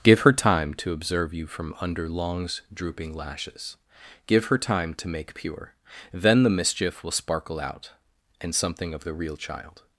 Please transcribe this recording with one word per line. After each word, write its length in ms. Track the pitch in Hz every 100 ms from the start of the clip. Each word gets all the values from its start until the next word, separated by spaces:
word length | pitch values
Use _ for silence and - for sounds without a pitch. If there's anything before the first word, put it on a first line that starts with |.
Give 180 | 110 110
her 120 | 143
time 400 | 139 110 85 76
to 180 | 71 90
observe 400 | 80 - 87 80
you 140 | 82 78
from 280 | - 80 -
under 300 | 90 85 82
longs, 520 | 85 87 87 87 - _
drooping 420 | 98 87 80 80
lashes; 640 | 71 73 - - - - - _ _ - - -
give 180 | 110
her 120 | - 127
time 360 | - 95 82
to 120 | 80 90
make 260 | 80 78
pure 400 | - - 76 - _ _ - -
then 300 | 90 104 120
the 60 | 123
mischief 560 | 92 85 - 90 -
will 80 | 85
sparkle 480 | - - 82 - 80
out, 320 | 69 - - _ _ _ _ _
and 140 | 123
something 400 | - 87 82 87
of 100 | 78
the 100 | 85
real 220 | 78 82 76
child. 460 | - 73 - - _